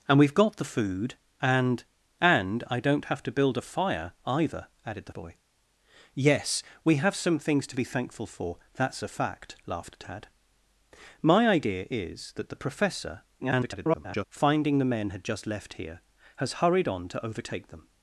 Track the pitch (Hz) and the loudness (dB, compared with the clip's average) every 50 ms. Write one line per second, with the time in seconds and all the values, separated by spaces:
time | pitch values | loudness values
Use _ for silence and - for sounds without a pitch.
0 | _ - 143 139 147 139 - - 208 214 - - 147 - - 131 110 98 92 95 | _ 6 8 8 8 6 6 4 4 4 2 -4 -8 -4 -2 -2 -2 -2 -2 -4
1 | 107 127 - _ _ _ _ _ - 131 131 131 127 127 123 117 - _ _ _ | -4 -6 -6 _ _ _ _ _ 0 2 2 4 2 2 0 -2 -4 _ _ _
2 | _ _ _ _ 165 175 170 120 95 92 104 120 - - 123 120 - 143 143 147 | _ _ _ _ 4 4 6 4 2 0 -4 -4 -4 -4 -4 -2 0 0 0 0
3 | - - 143 131 - 131 - 139 139 135 117 123 - - - 160 185 196 127 82 | 0 -4 -6 -4 -4 -4 0 2 2 2 2 -2 -6 -4 -4 -2 -2 0 -2 -4
4 | - 87 - _ _ 123 127 156 165 127 - 85 85 _ _ _ _ 117 104 101 | -6 -8 -12 _ _ -2 0 0 0 -2 -2 -8 -12 _ _ _ _ -10 -10 -10
5 | 90 - - 98 85 85 - _ _ _ _ _ _ _ _ _ _ _ _ - | -12 -12 -14 -12 -14 -14 -16 _ _ _ _ _ _ _ _ _ _ _ _ -20
6 | - _ _ 143 131 147 143 110 - - - - - - - - _ 160 160 139 | -20 _ _ 2 4 4 4 4 0 -4 -6 -6 -6 -12 -20 0 _ 2 4 4
7 | 139 196 - - - 180 170 147 - - 151 139 - - - 139 120 - - 131 | 2 0 0 0 0 0 0 2 2 2 2 2 0 0 -4 -4 -4 -2 -2 -4
8 | 123 - - - 110 - - - 92 87 85 - _ _ _ - 131 131 - - | -4 -4 -8 -10 -10 -10 -8 -8 -6 -6 -6 -10 _ _ _ -2 -2 -2 -2 -8
9 | 107 98 - - 135 104 92 - - - - - _ - 90 85 - - - _ | -10 -8 -4 -4 -4 -4 -4 -10 -16 -20 -20 -18 _ -8 -8 -8 -8 -12 -18 _
10 | - - 92 101 - - _ _ _ _ _ _ _ _ _ _ _ _ - - | -14 -14 -14 -14 -14 -18 _ _ _ _ _ _ _ _ _ _ _ _ -20 -20
11 | - - - _ - 156 170 214 240 233 202 156 - 110 95 92 95 - 131 113 | -20 -20 -10 _ 6 6 6 8 6 6 4 4 2 0 -2 -2 -4 -4 -4 -4
12 | 90 82 85 - - - - 107 104 _ - - - 131 - - 208 180 - - | -4 -6 -8 -12 -14 -12 -10 -10 -10 _ -10 -8 -6 -8 -2 -2 -2 -2 -2 -6
13 | - 80 78 90 _ _ _ _ - 127 135 127 120 - - 107 92 156 160 156 | -10 -10 -12 -12 _ _ _ _ -4 0 0 0 0 -2 -6 -4 -2 -2 -2 -2
14 | - 92 95 107 95 _ - - 151 143 151 156 147 151 143 139 131 127 123 110 | -2 -6 -6 -6 -6 _ -2 2 2 4 4 4 2 2 2 2 2 2 0 0
15 | 104 101 92 98 - - 110 - - 107 104 101 - - - - 90 80 82 - | -2 -4 -4 -4 -4 -4 -6 -4 -4 -6 -6 -6 -8 -14 -12 -10 -10 -10 -12 -16
16 | _ _ _ _ - - _ - 139 120 - - 175 175 175 185 175 - 95 90 | _ _ _ _ -20 -20 _ -6 -4 -4 -2 2 2 4 4 4 2 0 -2 -4
17 | 87 87 - 131 - 113 107 - - - - 90 - - - 85 - _ _ _ | -6 -8 -8 -6 -6 -6 -6 -8 -8 -8 -8 -8 -10 -12 -20 -20 -20 _ _ _